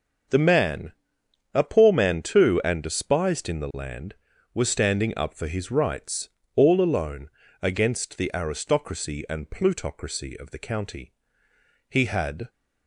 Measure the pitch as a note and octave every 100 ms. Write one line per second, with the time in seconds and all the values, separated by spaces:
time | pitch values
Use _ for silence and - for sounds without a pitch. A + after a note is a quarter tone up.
0 | _ _ _ C3+ D#3+ F3 F2+ D2+ D#2 _
1 | _ _ _ _ _ C3+ - - A3 E3+
2 | F#2+ E2+ - G#3 D3 E2+ E2+ E2 D#2 -
3 | - D3 F#3+ E3+ - D#2+ C#2+ C#2 C#2 B1
4 | D2+ - _ _ _ G#2+ B2 - G#2 G2+
5 | A2 - D#2+ - D#2 F#2 F2 B2+ B2+ C#2
6 | - - - _ _ - C#3+ F#3 F3+ A#2+
7 | D#2 C#2+ C#2 _ _ _ F#2 F#2 A2+ A#2+
8 | - - F#2 F2 D#2+ D2+ - D3 - E2+
9 | - D2 - D#2+ D2 - F#3+ F3 D#2+ -
10 | D2 - - - - - - A2 G2 C#2+
11 | B1 _ _ _ _ _ _ _ _ C3+
12 | A#2 G2+ D2 D2+ - _ _ _